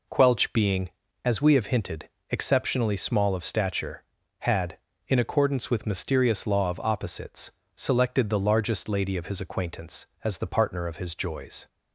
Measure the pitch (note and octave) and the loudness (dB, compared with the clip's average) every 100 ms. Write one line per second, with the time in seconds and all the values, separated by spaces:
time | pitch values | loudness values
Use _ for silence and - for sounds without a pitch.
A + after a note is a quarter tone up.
0 | _ - B2+ A#2+ - A2+ G#2 F#2+ F#2 _ | _ 4 4 4 0 2 2 0 -4 _
1 | _ _ B2+ A2+ D3 C#3 A2 B2 - D#2+ | _ _ -2 2 4 4 2 -2 -2 -10
2 | - _ _ - - C3 - C3 A2+ G2+ | -10 _ _ -2 2 2 0 -2 0 0
3 | - G#2+ G2+ F#2 - - F#2+ - D2+ D2+ | 0 2 2 0 -2 0 -2 -4 -8 -12
4 | _ _ _ _ - G2+ F2+ - _ _ | _ _ _ _ 0 0 -2 -8 _ _
5 | _ B2+ A#2+ - C#3+ C#3 - A#2 A2 G2 | _ 0 2 0 2 0 -2 -2 0 -2
6 | - C3 B2+ G#2 A2+ G2+ F#2 F2+ A2+ A2 | 0 2 2 2 0 0 0 -2 -2 -2
7 | F2+ - E2+ - - _ _ - - B2 | -2 -4 -4 -4 -6 _ _ -4 0 2
8 | B2+ - G#2+ G#2 G2+ A2 G#2+ G#2+ - G2+ | 2 2 0 0 2 2 2 -2 0 -2
9 | G2 F#2 E2 G2 F#2 - F2 - E2 - | 0 -2 -4 -6 -4 -4 -4 -6 -6 -6
10 | - _ A2 G2+ G2 - A2 F2+ E2+ E2 | -6 _ -4 -2 -2 0 0 0 -4 -4
11 | F2+ - F2 D2+ C2+ - - _ _ | -6 -4 -4 -6 -6 -8 -8 _ _